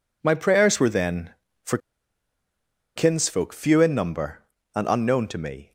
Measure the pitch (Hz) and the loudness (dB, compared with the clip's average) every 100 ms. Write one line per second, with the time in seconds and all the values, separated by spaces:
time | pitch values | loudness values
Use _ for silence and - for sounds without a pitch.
0 | _ _ 156 156 196 190 208 - 123 101 | _ _ -2 0 2 4 4 4 2 2
1 | 90 87 85 _ _ _ - - _ _ | -2 -4 -8 _ _ _ -6 -6 _ _
2 | _ _ _ _ _ _ _ _ _ - | _ _ _ _ _ _ _ _ _ 0
3 | 160 160 - - 85 - 147 156 165 135 | 0 2 -2 -4 -6 -6 2 4 4 2
4 | 87 78 73 - _ _ _ 104 - 117 | -4 -4 -8 -10 _ _ _ -6 -2 0
5 | 117 131 110 85 76 67 71 | 2 0 -2 -6 -8 -10 -16